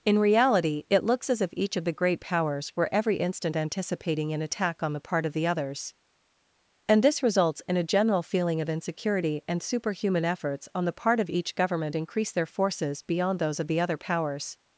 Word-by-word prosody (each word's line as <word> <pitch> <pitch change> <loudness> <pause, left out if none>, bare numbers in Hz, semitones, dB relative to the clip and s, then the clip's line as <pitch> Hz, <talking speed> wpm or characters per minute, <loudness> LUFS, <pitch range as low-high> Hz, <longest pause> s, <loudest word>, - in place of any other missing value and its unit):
In 210 -1 +5
reality 205 - +4
it 195 -2 +5
looks 245 +4 0
as 245 -4 +1
if 185 -3 -1
each 195 -1 -2
of 175 - -3
the 170 - 0
great 180 +1 +1
powers 150 -4 -2
were 170 -2 +1
every 210 0 +1
instant 175 -2 -2
anticipating 155 -1 -2
an 155 - -3
attack 165 +2 -2
on 155 -2 -1
the 150 - -5
part 165 +1 -1
of 155 - -4
the 160 +1 0
others. 145 -5 -3 0.9
And 215 0 +7
this 290 +2 +4
results 185 - +3
in 180 - +1
a 175 - +2
general 195 +2 +3
feeling 170 -2 -1
of 160 - -4
insecurity 165 -1 -2
and 175 0 -2
superhuman 205 -7 -1
efforts 150 -5 -3
on 180 -1 -1
the 170 - -1
part 230 +3 +2
of 195 -6 -1
each 175 0 -2
government 170 -4 -1
increase 170 +7 -2
their 170 -2 -1
forces 165 -7 -2
beyond 180 +1 -1
those 155 -1 -1
of 165 - -2
the 165 +1 0
other 175 -2 0
powers. 150 -4 -3
175 Hz, 205 wpm, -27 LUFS, 160-195 Hz, 0.9 s, And